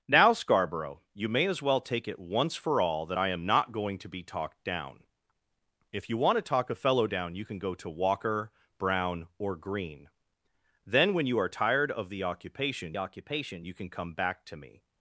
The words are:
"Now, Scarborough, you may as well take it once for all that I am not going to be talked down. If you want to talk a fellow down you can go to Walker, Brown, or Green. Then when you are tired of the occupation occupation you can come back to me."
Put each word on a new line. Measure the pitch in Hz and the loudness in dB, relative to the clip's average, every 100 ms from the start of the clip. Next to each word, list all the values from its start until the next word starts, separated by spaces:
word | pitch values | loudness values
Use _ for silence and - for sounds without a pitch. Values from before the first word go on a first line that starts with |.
| - | 6
"Now, | 147 208 | 8 8
Scarborough, | 233 - 104 87 82 76 71 _ | 6 4 4 6 -2 -6 -10 _
you | 101 110 | -6 -2
may | 120 185 | 0 0
as | 170 | 0
well | 139 135 | 2 0
take | - 117 107 | 0 -4 -4
it | - | -10
once | 87 107 156 | -2 0 0
for | - 165 135 | 0 0 2
all | 87 78 | 2 0
that | 80 90 | -2 0
I | 95 | 0
am | 90 | 0
not | 87 120 - | 2 2 2
going | 110 104 98 | -4 -4 -4
to | 92 | -8
be | 90 | -12
talked | 87 90 78 _ | -8 -6 -6 _
down. | - 87 69 55 _ _ _ _ _ _ _ _ _ | -6 -6 -6 -14 _ _ _ _ _ _ _ _ _
If | 101 - | -10 -4
you | 113 | 0
want | 156 220 | 2 2
to | |
talk | - 131 123 | 0 -2 0
a | |
fellow | 117 135 131 107 | -2 2 2 2
down | 95 87 | 0 -4
you | 87 | -6
can | 107 101 | -8 -6
go | 95 | -4
to | 87 92 | -6 -8
Walker, | 80 92 98 113 107 107 _ _ _ | 0 0 2 0 -2 -4 _ _ _
Brown, | 92 92 90 85 82 _ | 0 2 0 -4 -8 _
or | 101 85 | -4 -4
Green. | 95 101 85 71 71 _ _ _ _ _ _ _ | -4 -6 -6 -10 -20 _ _ _ _ _ _ _
Then | - 123 185 | 0 4 4
when | 180 135 | 2 2
you | 117 | 2
are | 92 | 0
tired | - 107 135 143 | 0 2 2 0
of | 120 92 | -2 -6
the | 98 | -4
occupation | 92 87 - - 139 127 87 92 | -4 -4 -10 -6 -4 -4 -6 -6
occupation | 95 - - 151 - 90 | -6 -10 -8 -8 -8 -10
you | 87 | -12
can | 90 90 | -10 -10
come | - 87 | -6 -8
back | 80 90 90 - | -2 -2 -2 -12
to | 80 | -16
me." | 65 52 _ _ | -16 -20 _ _